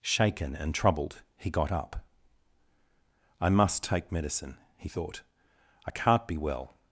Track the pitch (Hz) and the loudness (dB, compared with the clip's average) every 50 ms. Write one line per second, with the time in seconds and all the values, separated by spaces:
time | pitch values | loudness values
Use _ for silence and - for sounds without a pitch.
0 | - - - - 110 107 - - 80 69 67 76 73 78 78 - - 101 80 73 | -4 -4 2 2 2 2 2 -2 -6 -6 -6 -4 -4 -4 -2 2 2 2 2 2
1 | 71 71 - - - _ _ _ - 98 - 85 76 - 95 82 - - - - | -4 -6 -8 -16 -20 _ _ _ -8 -2 0 0 0 0 -2 -4 -4 -6 -10 -12
2 | - _ _ _ _ _ _ _ _ _ _ _ _ _ _ _ _ _ _ _ | -12 _ _ _ _ _ _ _ _ _ _ _ _ _ _ _ _ _ _ _
3 | _ _ _ _ _ _ _ _ 85 90 95 101 104 92 - - - - - 87 | _ _ _ _ _ _ _ _ 2 4 6 6 6 4 2 -6 -2 -2 -2 -2
4 | - - 90 85 76 73 - - 71 67 67 - _ _ _ _ - 85 - 87 | -2 -4 -4 -4 -4 -4 -6 -6 -8 -10 -16 -16 _ _ _ _ -14 -8 -8 -8
5 | 82 - - - _ _ _ _ _ _ _ _ _ _ _ _ _ - - - | -8 -8 -10 -16 _ _ _ _ _ _ _ _ _ _ _ _ _ -12 -10 0
6 | - 117 117 117 - - 85 76 76 73 67 64 65 62 _ _ _ _ | 4 4 4 4 2 -4 -6 -4 -2 -4 -4 -4 -8 -14 _ _ _ _